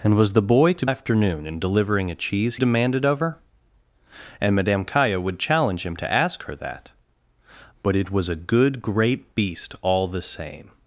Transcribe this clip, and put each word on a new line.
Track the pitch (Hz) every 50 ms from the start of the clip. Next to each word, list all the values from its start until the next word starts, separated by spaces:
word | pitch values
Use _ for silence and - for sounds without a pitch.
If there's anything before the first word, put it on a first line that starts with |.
| -
And | 104 104
was | 104 110 101 98
the | 113
boy | 101 101 120 127 156 175 185
to | - 135
afternoon | 135 131 - _ - 117 110 107 98 82 76 76
in | 78 82 82
delivering | 90 92 98 107 104 101 104 98 95 90
a | 85
cheese, | - - - - 101 107 120 120
demanded | - 127 123 117 117 120 127 127 135 135
of | 139 147 139
her? | 165 165 156 - _ _ _ _ _ _ _ _ _ _ _ _ _ _ - - - - - -
And | - 104 101
Madame | 98 92 104 101 98 95
Caille | - - 147 139 117 98 92
would | 90 95 92 90
challenge | - - 156 160 151 110 92 85 -
him | 87 85
to | - - -
ask | - 123 156 180 - - -
her | - 73
that | 73 - 67 64 - _ - _ _ _ _ _ _ _ _ _ _ _ _ - - - - _ _ -
but | 101 95
it | 98 98 92
was | 98 98 90 90
a | 87
good, | 80 85 - 117 117 131 139 135 120
great | - 113 98 110 110 117 131 139 - _ _
beast | - 104 92 82 - - - - -
all | - 92 92 95 95
the | 90 92 90
same! | - - - - 80 73 73 73 71 - _ _ _